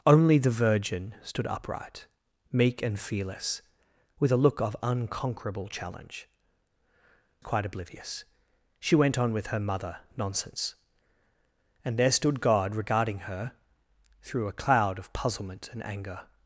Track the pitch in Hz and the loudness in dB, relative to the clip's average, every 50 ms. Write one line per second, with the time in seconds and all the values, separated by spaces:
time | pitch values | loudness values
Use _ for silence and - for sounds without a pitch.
0 | _ 151 147 156 165 160 156 143 127 131 117 113 120 110 107 104 101 - - 90 | _ 8 8 8 8 8 6 6 6 4 2 4 4 4 4 2 0 -2 -6 -6
1 | 92 101 104 - - - - - - - - - - - - - - - - - | -6 -8 -12 -14 -14 -6 -4 -4 -4 -2 -4 -6 -6 -8 -8 -8 -10 -14 -16 -18
2 | - _ _ _ _ _ _ _ _ _ - 123 123 127 123 - - 120 104 101 | -20 _ _ _ _ _ _ _ _ _ 2 4 4 4 4 0 -4 -2 -2 -4
3 | - - 110 98 98 95 95 - - - - - _ _ _ _ _ _ _ _ | -4 -4 -4 -4 -4 -6 -8 -6 -6 -6 -6 -8 _ _ _ _ _ _ _ _
4 | _ _ _ _ 147 131 127 123 139 143 - - 110 107 107 - - 120 123 123 | _ _ _ _ 2 4 4 6 4 4 4 2 -4 -4 -4 -4 -2 -2 0 -2
5 | 120 107 - - - 131 113 - - 110 98 104 95 101 - - - 92 82 - | -2 -4 -4 -4 -4 -4 -6 -4 -8 -8 -6 -6 -8 -8 -10 -8 -8 -10 -10 -12
6 | - - - - - _ _ _ _ _ _ _ _ _ _ _ _ _ _ _ | -16 -14 -16 -16 -18 _ _ _ _ _ _ _ _ _ _ _ _ _ _ _
7 | _ _ _ _ _ _ _ _ _ - - 107 98 98 - 95 85 - - - | _ _ _ _ _ _ _ _ _ -2 -2 -2 -2 -2 -6 -8 -12 -12 -16 -16
8 | - - - - - _ _ _ _ _ _ _ _ _ _ _ - - 175 147 | -14 -12 -12 -14 -14 _ _ _ _ _ _ _ _ _ _ _ 2 4 4 4
9 | 143 139 123 127 123 117 110 107 - - - 107 104 101 98 92 - 87 85 - | 4 4 2 0 0 0 0 -4 -4 -4 -6 -4 -2 -2 -4 -4 -6 -10 -12 -14
10 | _ _ _ 120 107 98 98 - - - - - - - - _ _ _ _ _ | _ _ _ -6 -6 -4 -4 -6 -8 -8 -10 -8 -8 -8 -10 _ _ _ _ _
11 | _ _ _ _ _ _ _ _ _ _ _ _ _ _ _ _ _ 135 113 113 | _ _ _ _ _ _ _ _ _ _ _ _ _ _ _ _ _ -4 0 2
12 | 123 135 131 - - 147 143 123 - 120 110 101 95 98 104 110 104 - 110 110 | 2 4 2 2 2 0 0 2 4 4 4 4 4 0 -4 -4 -2 0 2 2
13 | 113 113 101 98 - - 95 92 110 127 - _ _ _ _ _ _ _ _ _ | 2 0 -4 -8 -8 -10 -8 -8 -8 -10 -12 _ _ _ _ _ _ _ _ _
14 | _ _ _ _ - - - 127 110 101 - - - - 135 117 104 98 92 92 | _ _ _ _ -14 -6 -4 -2 -2 -2 -4 -4 2 4 4 4 4 2 -2 -6
15 | 92 - _ - - 123 - - 104 95 92 95 - - - 113 - - 101 101 | -10 -10 _ -2 -2 -2 -2 -2 -8 -10 -10 -12 -14 -12 -12 -10 -8 -8 -8 -8
16 | 98 98 92 - - _ _ _ _ | -10 -10 -12 -14 -16 _ _ _ _